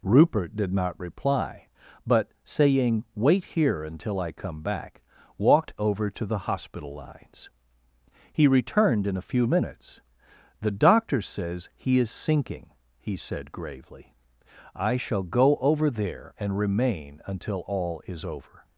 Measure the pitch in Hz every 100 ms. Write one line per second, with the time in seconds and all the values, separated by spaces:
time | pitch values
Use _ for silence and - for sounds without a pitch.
0 | 95 123 165 107 85 - 95 95 90 -
1 | 90 - 139 135 73 - _ _ - -
2 | - 117 - _ - - 143 135 123 113
3 | - - 120 190 - 165 147 82 78 80
4 | 110 98 85 - 92 78 85 95 - _
5 | _ _ - - 107 151 - - 107 101
6 | 104 - 104 104 - 98 - - 71 71
7 | 67 - - - - _ _ _ _ _
8 | _ _ _ - 147 131 123 - 208 110
9 | 101 95 - 123 120 170 82 - - -
10 | _ _ _ - _ _ 107 101 151 226
11 | - 127 - - 85 90 - _ 131 127
12 | 120 - - 156 - 78 - _ _ _
13 | - 95 - 73 69 - 80 67 - 67
14 | - _ _ _ _ - - - 101 123
15 | - 104 90 120 135 147 135 151 151 113
16 | 98 67 71 - 101 98 101 101 127 85
17 | 71 73 - 95 - 98 - 101 87 82
18 | - 85 90 76 - - _